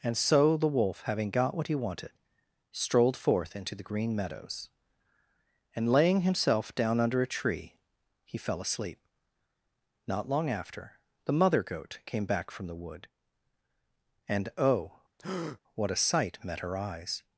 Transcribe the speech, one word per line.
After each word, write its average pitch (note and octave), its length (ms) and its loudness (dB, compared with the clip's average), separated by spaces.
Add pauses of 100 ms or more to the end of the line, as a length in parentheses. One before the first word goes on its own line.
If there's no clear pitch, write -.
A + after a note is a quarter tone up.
And A#2 140 0
so D#3 400 6
the D#3 100 2
wolf, A#2 360 2
having G#2+ 260 -2
got B2+ 260 2
what E3 120 -2
he D#3 80 0
wanted, A2+ 360 -4 (600)
strolled B2 460 4
forth F#2 380 0
into G2+ 200 -8
the G2 80 -12
green G#2+ 320 -2
meadows, - 540 -6 (1040)
and A#2 160 2
laying F3 300 6
himself C#3+ 520 0
down A#2 260 2
under A#2 220 2
a B2+ 60 0
tree, E2 500 -4 (480)
he - 120 -10
fell F2 240 -4
asleep. F#2+ 360 -6 (1080)
Not G2+ 220 -2
long D3 200 0
after, - 480 -6 (280)
the - 80 0
mother E3 280 4
goat - 440 -8
came G#2 200 -2
back F2+ 240 -2
from - 160 -10
the E2+ 160 -8
wood; E2 260 -12 (1200)
and, G2+ 300 0
oh! A2+ 400 2 (760)
what G2+ 160 -2
a F#2 40 0
sight - 480 -2
met E2 160 -6
her F2+ 160 -6
eyes! F#2 480 -8 (140)